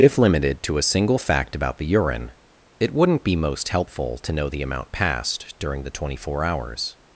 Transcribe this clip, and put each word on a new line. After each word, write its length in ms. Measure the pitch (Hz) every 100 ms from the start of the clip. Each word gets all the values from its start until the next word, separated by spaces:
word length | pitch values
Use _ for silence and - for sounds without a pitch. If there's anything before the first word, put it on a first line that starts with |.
If 160 | 135 -
limited 460 | 113 80 69 65
to 160 | - 73
a 20 |
single 380 | 69 95 104 127
fact 360 | - 73 64
about 220 | 71 67 -
the 80 |
urine, 460 | 76 104 78 58 58 - _ _ _ _
it 120 | 113
wouldn't 320 | 143 175 160
be 120 | -
most 340 | 87 76 67 -
helpful 480 | 90 87 - 64 60
to 160 | -
know 160 | 78 71
the 140 | 71
amount 280 | 67 65 -
passed 640 | - 90 62 - - - -
during 240 | 78 69
the 80 | 67
twenty 240 | - 73
four 280 | 65 - 71
hours. 540 | 80 78 58 58 - - _